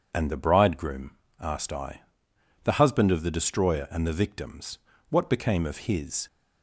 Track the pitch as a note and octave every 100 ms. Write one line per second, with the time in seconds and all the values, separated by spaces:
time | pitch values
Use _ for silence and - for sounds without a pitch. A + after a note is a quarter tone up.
0 | _ F2 D2+ D2 E2 F2+ G#2 C#2 D#2 C2+
1 | C2 _ _ _ E2 D2 - C#2+ C2+ -
2 | _ _ _ _ _ _ - A2 D3 A#2
3 | G2+ F2 E2 E2 - - F#2 D#2 C#2 E2
4 | E2 D#2+ G2+ - D2+ D2+ - - _ _
5 | _ D#3+ - A#2 - F#2+ D#2+ - - F#2
6 | D2 - - _ _ _